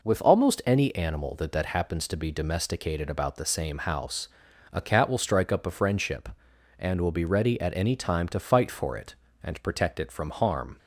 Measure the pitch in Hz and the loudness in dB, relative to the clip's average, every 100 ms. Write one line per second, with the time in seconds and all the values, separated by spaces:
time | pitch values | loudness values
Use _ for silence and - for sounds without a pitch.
0 | 110 107 - 202 277 - - 131 139 - | 0 4 6 8 6 2 2 4 4 2
1 | 82 78 71 64 80 78 76 87 - 85 | 0 0 -4 -4 -2 -2 0 -2 -2 -4
2 | - 80 80 78 78 82 - 85 82 76 | -4 -4 -4 -2 -2 -2 -2 -4 -4 -4
3 | 73 71 69 - 80 - 80 73 - 76 | -4 -2 -4 -4 -4 -4 -4 -4 -4 -4
4 | - - - - - - - - - 107 | -4 -8 -10 -16 -20 -20 -8 -6 2 4
5 | 131 127 - 95 95 98 90 - 98 101 | 4 0 2 2 2 0 -2 0 0 0
6 | - 69 - - _ _ _ - 90 90 | -2 -6 -8 -14 _ _ _ -6 -2 0
7 | 87 87 85 98 117 120 87 90 101 127 | 0 0 2 2 2 0 -2 0 0 0
8 | - 85 87 98 - 123 127 - 69 57 | 0 0 0 -4 4 4 4 -4 -6 -6
9 | - - _ _ - 76 - - 90 - | -10 -20 _ _ -10 -6 -6 -2 -2 -2
10 | 82 - 78 - 110 71 62 - | -8 -6 -8 0 0 0 -6 -14